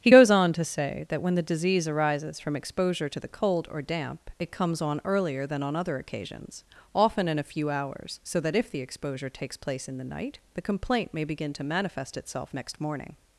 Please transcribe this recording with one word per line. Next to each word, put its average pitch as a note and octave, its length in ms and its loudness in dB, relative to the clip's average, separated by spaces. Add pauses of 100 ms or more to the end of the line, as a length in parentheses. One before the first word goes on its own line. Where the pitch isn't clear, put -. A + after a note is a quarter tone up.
He A#3+ 100 8
goes B3 240 12
on F#3 220 6
to E3 120 0
say D3 440 -4
that D3+ 140 -2
when F3+ 140 2
the F3 60 2
disease E3+ 460 0
arises D3+ 500 -2
from D3 160 -4
exposure E3+ 540 -2
to - 120 -8
the - 80 -12
cold F3+ 420 0
or D3+ 100 -6
damp D3 580 -6
it E3+ 140 -6
comes E3+ 300 -2
on D3 240 -2
earlier D#3+ 400 0
than C#3+ 160 -4
on C#3+ 120 -2
other E3+ 220 -4
occasions - 680 -10 (300)
often G#3 320 4
in D3+ 120 2
a - 140 -6
few D3 180 -2
hours - 520 -8
so - 180 -4
that D#3 140 -2
if A#3 160 2
the C#3 120 -6
exposure C3+ 480 -6
takes - 260 -10
place C3+ 320 -6
in C3 80 -8
the C3 80 -8
night, D3+ 340 -8 (160)
the F3 60 -6
complaint G#3+ 540 -2
may D#3 100 -2
begin D3 300 -6
to D3 100 -8
manifest E3 500 -4
itself - 380 -8
next - 280 -10
morning. D3+ 340 -6 (240)